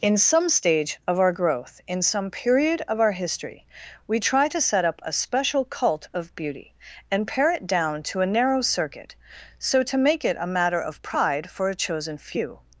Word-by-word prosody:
In 210 0 +3
some 325 - +6
stage 160 - +3
of 180 +1 +1
our 185 -1 +5
growth, 170 -8 -2
in 180 0 -4
some 195 +1 +1
period 290 - +2
of 220 0 -3
our 220 -1 +5
history, 180 -3 -6 0.4
we 225 +2 0
try 270 +5 +3
to 340 +3 -3
set 205 - +3
up 165 -1 0
a 160 - -7
special 270 - +1
cult 240 - -2
of 170 -1 -7
beauty, 150 -4 -8 0.4
and 200 +2 0
pare 290 +5 +2
it 335 - -5
down 160 -5 0
to 190 - -3
a - - +3
narrow 250 +7 +2
circuit, - - -2 0.5
so 260 -1 +2
to 265 +1 -1
make 300 +3 +2
it 180 - +1
a 175 - -4
matter 175 -1 +1
of 155 -2 -9
pride 150 +5 -1
for 190 0 -2
a 195 - -4
chosen 155 -4 -3
few. 95 - -7
190 Hz, 195 wpm, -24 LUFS, 170-260 Hz, 0.5 s, some